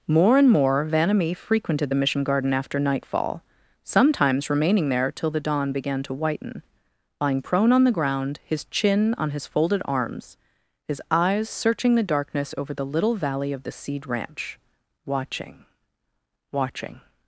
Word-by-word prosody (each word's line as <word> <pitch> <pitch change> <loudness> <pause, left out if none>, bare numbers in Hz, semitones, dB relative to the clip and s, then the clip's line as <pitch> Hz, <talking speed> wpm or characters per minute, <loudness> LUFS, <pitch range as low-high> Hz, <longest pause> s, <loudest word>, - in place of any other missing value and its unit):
More 175 - +6
and 280 -1 +8
more 140 - +4
Vanamee 165 +3 +1
frequented 160 -12 -1
the 135 - -2
Mission 140 +1 +1
garden 140 -1 0
after 135 +1 -2
nightfall, 140 -1 -2 0.4
sometimes 140 - +3
remaining 155 +2 +2
there 130 +1 +1
till 160 - -3
the 155 0 -2
dawn 145 -2 -1
began 135 0 -3
to 135 - -6
whiten, 155 +1 -4 0.6
lying 135 -2 0
prone 210 - +3
on 260 0 +6
the 250 - +5
ground, 140 -4 -2
his 155 -2 -4
chin 210 +2 +2
on 155 -8 -3
his 145 -1 -6
folded 170 +6 0
arms, 130 -3 -4 0.5
his 150 -2 -6
eyes 190 +7 +2
searching 235 +2 +2
the 230 - +3
darkness 145 -4 -2
over 140 +1 -5
the 140 -1 -5
little 165 +11 0
valley 140 -5 -3
of 135 -1 -8
the - - -7
Seed 140 0 -8
ranch, 120 -4 -6 0.5
watching, 135 -1 -6 0.9
watching. 135 -2 -5
145 Hz, 155 wpm, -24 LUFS, 140-180 Hz, 0.9 s, and